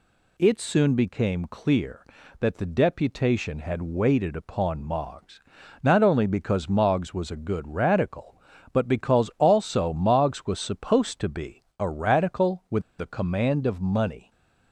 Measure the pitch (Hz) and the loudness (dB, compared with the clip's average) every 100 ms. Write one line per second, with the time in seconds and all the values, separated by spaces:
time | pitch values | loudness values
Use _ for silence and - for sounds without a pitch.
0 | _ _ _ _ 180 240 - 160 147 123 | _ _ _ _ 2 2 0 2 4 4
1 | 110 - 107 90 85 - - 135 69 - | 0 0 0 0 -4 -6 0 0 0 -12
2 | - - - - 113 - 90 80 160 - | -20 -20 -20 -4 -4 -2 -4 2 2 2
3 | 143 - 123 120 - 76 78 85 87 82 | -6 0 0 0 -2 -8 -6 -6 -4 0
4 | 117 135 90 78 - - 92 78 73 82 | 2 2 0 -6 -8 -2 -2 -2 -6 -6
5 | 69 67 _ - _ - - - 131 190 | -6 -14 _ -20 _ -20 -20 -4 2 4
6 | 214 139 104 98 - 98 82 101 104 92 | 4 2 0 -2 0 -2 0 2 2 2
7 | 87 92 82 80 80 90 73 80 139 196 | -4 -8 -8 -10 -6 -6 -6 -2 0 0
8 | 101 - - _ _ - - 131 123 127 | -2 -8 -20 _ _ -20 -4 -2 0 -2
9 | - 123 110 _ 151 214 - - 85 80 | 2 2 2 _ 4 4 2 -2 -2 0
10 | 95 127 143 - - 92 - 101 - 247 | 2 4 2 -2 -6 -6 -6 -8 0 0
11 | 233 - 98 73 69 - _ - 98 76 | 0 -4 -6 -6 -10 -12 _ -6 -6 -2
12 | 90 139 180 - 185 185 _ 110 - - | 0 2 0 0 -2 -2 _ -4 -4 -12
13 | 85 - 92 95 123 143 131 92 92 104 | -10 -4 -2 0 0 0 -2 -2 0 0
14 | 107 - _ _ _ _ _ | 0 -4 _ _ _ _ _